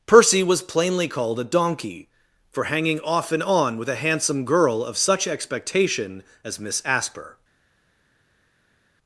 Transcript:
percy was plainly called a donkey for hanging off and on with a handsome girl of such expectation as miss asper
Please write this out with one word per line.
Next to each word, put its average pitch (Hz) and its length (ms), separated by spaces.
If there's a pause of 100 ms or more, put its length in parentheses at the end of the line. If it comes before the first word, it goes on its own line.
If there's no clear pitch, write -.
percy 208 380
was 180 180
plainly 175 460
called 117 320
a 123 40
donkey 131 640 (420)
for - 140
hanging 156 360
off 160 300
and 160 120
on 160 340
with 113 120
a 131 60
handsome 143 500
girl 123 380
of 120 140
such 190 300
expectation 135 960 (220)
as 107 140
miss 104 260
asper 117 540 (1700)